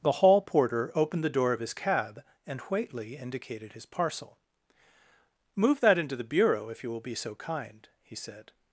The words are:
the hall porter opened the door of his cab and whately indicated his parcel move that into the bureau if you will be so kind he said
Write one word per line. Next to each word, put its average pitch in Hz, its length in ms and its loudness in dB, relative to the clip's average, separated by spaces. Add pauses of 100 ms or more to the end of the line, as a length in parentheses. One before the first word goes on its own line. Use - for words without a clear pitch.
the 147 100 4
hall 190 280 8
porter 123 540 2
opened 156 280 0
the 156 60 -2
door 127 240 2
of 113 60 -2
his 113 140 -6
cab 117 500 -2 (240)
and 135 140 -8
whately 139 560 -6
indicated 120 560 -10
his 110 120 -16
parcel - 540 -6 (1160)
move 262 260 2
that 196 180 6
into 139 160 -4
the 120 80 -6
bureau 120 460 0
if 113 140 -12
you 123 60 -8
will 117 120 -6
be 117 140 -8
so 107 200 -8
kind 110 540 -10 (120)
he - 140 -18
said 107 380 -14 (200)